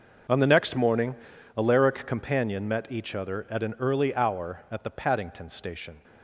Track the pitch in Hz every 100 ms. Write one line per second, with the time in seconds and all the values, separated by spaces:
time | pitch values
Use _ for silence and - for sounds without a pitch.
0 | _ - - 131 139 156 - 131 120 113
1 | 120 127 - - - - 113 123 135 -
2 | - 117 - 139 113 98 104 110 - 117
3 | - 104 95 98 - 110 110 110 127 139
4 | 139 127 117 95 87 90 - 110 - -
5 | 147 120 90 - 82 - 92 82 - 78
6 | _ -